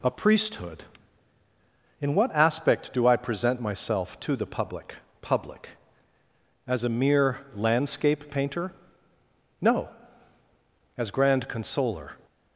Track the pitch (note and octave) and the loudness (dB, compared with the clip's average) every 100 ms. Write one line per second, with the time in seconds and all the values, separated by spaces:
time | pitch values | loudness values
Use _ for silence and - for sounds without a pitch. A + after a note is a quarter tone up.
0 | B2+ - G#3 G#3+ - - F2 D#2+ - - | -2 2 2 4 2 -6 -10 -12 -18 -20
1 | _ _ _ _ _ _ _ _ _ _ | _ _ _ _ _ _ _ _ _ _
2 | C#3+ D#3+ B3 D3+ D#3 - - A#2 - B2+ | 0 2 2 4 4 4 2 2 0 2
3 | A#2+ A#2+ - G#2 A#2+ B2+ A2+ G2 - G#2 | 4 4 0 0 0 0 -4 -4 -2 -2
4 | F2+ - - C3 G#2 - G2 F2+ - - | -2 -8 -4 -2 -2 -4 -4 -6 -12 -18
5 | _ _ - B2+ D#2+ - - - _ _ | _ _ -2 -2 -2 -16 -18 -20 _ _
6 | _ _ _ _ _ _ - B2+ A#2 A#2 | _ _ _ _ _ _ -4 -2 0 0
7 | C#3 C#3+ C#3 A#2+ - G2+ A2 A#2+ C#3 - | 2 4 2 -2 -12 -2 2 2 0 0
8 | D3 D3 - C#3 C#3 E3+ F#3 - - _ | 0 0 -4 -4 -2 -4 -8 -10 -20 _
9 | _ _ _ _ _ _ G3+ A#3+ - - | _ _ _ _ _ _ 0 2 -4 -14
10 | - - _ _ _ _ _ _ _ - | -20 -20 _ _ _ _ _ _ _ -6
11 | A2 C3 C3+ C3+ - A#2 G#2+ - B2+ F2 | -4 2 2 2 -2 -6 -4 -2 -2 -4
12 | D2+ - _ _ _ | -10 -16 _ _ _